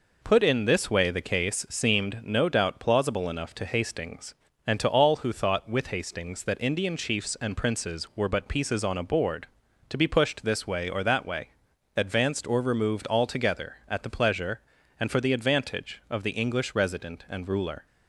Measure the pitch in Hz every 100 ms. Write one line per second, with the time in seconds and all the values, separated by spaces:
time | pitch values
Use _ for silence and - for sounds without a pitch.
0 | _ _ - 226 196 127 107 165 - 104
1 | 90 90 - 92 90 - - - 117 104
2 | 98 110 - 110 170 117 95 - - 120
3 | 139 104 87 82 82 - - 117 117 -
4 | 82 - - _ _ _ - 107 123 127
5 | 147 156 123 - 101 95 - 120 - 95
6 | - - 85 - - 98 127 156 190 165
7 | - 107 - - 110 95 120 113 - 82
8 | - - 101 101 - 143 139 113 101 92
9 | 87 165 104 80 - _ _ _ _ 135
10 | 160 165 147 - 110 110 - 90 90 95
11 | 98 127 - 82 - _ _ _ _ -
12 | 98 113 131 143 - 120 127 117 107 107
13 | - 113 120 131 117 87 - - - 101
14 | - - 113 87 90 113 _ _ _ _
15 | 110 131 127 127 120 143 - 90 - -
16 | _ 113 104 113 117 123 - 107 95 87
17 | 85 85 - 95 90 98 87 73 _ _